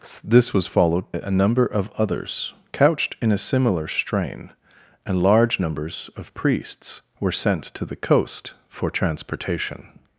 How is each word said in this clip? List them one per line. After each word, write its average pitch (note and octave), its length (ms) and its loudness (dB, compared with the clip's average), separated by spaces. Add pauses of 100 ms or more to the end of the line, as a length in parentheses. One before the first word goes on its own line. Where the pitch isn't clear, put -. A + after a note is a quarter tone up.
(240)
This A#2 280 6
was F#2 140 2
followed F2 480 2
a F#2 180 -6
number G#2 340 4
of G#2 320 -2
others - 560 -4 (180)
couched - 520 2
in A2+ 100 2
a G2+ 60 2
similar G2 500 0
strain, - 640 -4 (540)
and F#2 160 2
large A2 360 4
numbers D#2+ 600 -4
of - 160 -14
priests - 680 -4 (180)
were F#2+ 140 0
sent F#2+ 320 0 (120)
to - 100 -4
the D#2+ 100 -8
coast - 560 -2 (160)
for - 220 -6
transportation. - 1080 -6 (220)